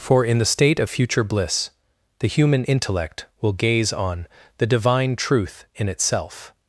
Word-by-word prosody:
For 130 -2 +5
in 115 0 +2
the 110 - +1
state 145 - +4
of - - 0
future 125 -3 0
bliss, 100 -5 -1 0.5
the - - 0
human 145 +1 +3
intellect 105 - -2 0.2
will 105 - 0
gaze 115 +2 +1
on 90 -3 -5 0.3
the 120 - 0
Divine 125 +2 +2
Truth 115 -6 -2
in 105 - -3
Itself. 95 - -3
115 Hz, 160 wpm, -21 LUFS, 100-130 Hz, 0.5 s, For